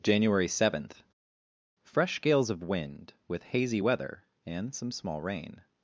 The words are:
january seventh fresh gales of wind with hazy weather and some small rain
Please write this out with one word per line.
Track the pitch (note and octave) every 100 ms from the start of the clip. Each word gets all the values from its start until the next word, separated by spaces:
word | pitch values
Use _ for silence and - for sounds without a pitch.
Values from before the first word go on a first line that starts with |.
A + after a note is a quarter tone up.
january | - G#2 A2 G2+ F2
seventh | - A2 D2+ C#2+ - _ _ _ _ _ _ _ _
fresh | - - F#3 -
gales | D#3 C#3+ A2+
of | F2+
wind | E2+ F#2+ D2 C#2+ - _ _
with | F2
hazy | - B2+ B2+ A2
weather | G#2 B2 C2+ - _ _ -
and | E2+ A#2
some | C3+ B2
small | - F#2 D#2
rain | E2+ G2 - - _ _